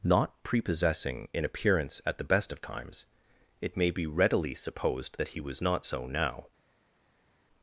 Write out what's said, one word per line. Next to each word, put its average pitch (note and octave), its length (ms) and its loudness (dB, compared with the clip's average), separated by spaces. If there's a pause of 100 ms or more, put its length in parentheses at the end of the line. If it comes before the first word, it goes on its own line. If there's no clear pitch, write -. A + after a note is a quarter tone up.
Not F2+ 280 4 (100)
prepossessing D#2+ 880 0
in D#2+ 140 -2
appearance D#2+ 600 2
at E2+ 120 -2
the - 60 -6
best F#2 300 2
of - 80 -10
times, - 440 -10 (540)
it G2 160 -6
may F2+ 140 4
be E2 160 -2
readily D#2+ 480 2
supposed - 680 -4
that D2+ 120 -2
he D#2 120 -8
was C#2 220 -6
not F2+ 240 0
so B1+ 200 -4
now. C#2 420 -2 (1160)